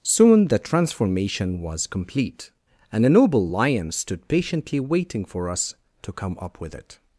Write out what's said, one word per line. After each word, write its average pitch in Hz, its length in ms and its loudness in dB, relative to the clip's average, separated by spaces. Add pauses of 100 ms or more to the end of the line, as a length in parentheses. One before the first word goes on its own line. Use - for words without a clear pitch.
Soon 220 440 6
the 117 100 2
transformation 98 1040 -2
was 80 240 -6
complete: - 640 -6 (420)
and 110 140 2
a 131 40 6
noble 156 380 4
lion 95 460 -2
stood - 380 -8
patiently 156 500 -2
waiting 139 460 -4
for 87 240 -6
us - 240 -6 (300)
to - 100 -10
come 92 260 -6
up - 220 -12
with 80 120 -10
it. - 260 -20 (180)